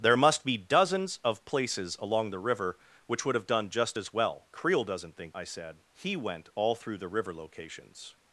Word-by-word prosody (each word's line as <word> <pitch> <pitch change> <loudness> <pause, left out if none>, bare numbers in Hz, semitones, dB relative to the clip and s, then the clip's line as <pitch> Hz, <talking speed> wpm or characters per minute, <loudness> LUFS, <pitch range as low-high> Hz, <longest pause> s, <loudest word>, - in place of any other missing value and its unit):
There 120 - +8
must 155 +3 +7
be 130 -3 +1
dozens 190 - +3
of 115 0 0
places 120 - -1
along 110 0 0
the 95 - -7
river 90 -5 -1 0.3
which - - -2
would - - +1
have - - 0
done 110 -3 +1
just 115 +2 0
as 95 -5 -6
well."" - - 0
Creel - - +2
doesn't 85 -4 -7
think," 80 -2 -13
I - - -9
said." 80 -1 -10 0.2
He 190 +1 -3
went 85 - -6
all 110 +3 +3
through 110 -2 -8
the 95 - -8
river 105 -1 -2
locations." 80 -1 -14
110 Hz, 200 wpm, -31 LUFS, 90-125 Hz, 0.3 s, There